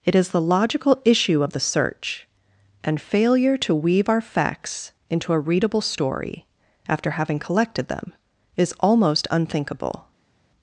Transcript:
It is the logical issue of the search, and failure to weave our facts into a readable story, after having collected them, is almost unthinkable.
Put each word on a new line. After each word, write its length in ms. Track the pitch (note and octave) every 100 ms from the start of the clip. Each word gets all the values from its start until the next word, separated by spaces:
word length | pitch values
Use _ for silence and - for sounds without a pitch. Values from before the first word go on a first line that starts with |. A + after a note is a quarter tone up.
It 120 | -
is 140 | F#3 F3+
the 120 | F3
logical 580 | E3 F3+ A3+ D4 C#4+ C4+
issue 380 | A3+ A#3 - D#3
of 80 | C#3+
the 100 | -
search, 640 | - D#3 - - - - - _ _ _ _ _
and 200 | - D#3
failure 560 | - G3+ A3+ B3+ B3+ C4+
to 160 | -
weave 340 | D#3 E3 F#3 G3+
our 140 | A3+
facts 720 | A3 - D3 - - - - _ _
into 240 | E3 -
a 60 | D#3+
readable 420 | D3 F3 A3 G#3+
story, 640 | - - C3+ - - - _ _ _ _ -
after 240 | D3+ -
having 260 | D#3 D3+ D3+
collected 500 | - F#3 A3+ - B2+
them, 260 | - - _ _ _ _ -
is 180 | F3+ -
almost 480 | F#3+ A#3 F3 D3+ -
unthinkable. 760 | E3 D#3+ D#3 C#3+ - C2 - - _ _ _ _ _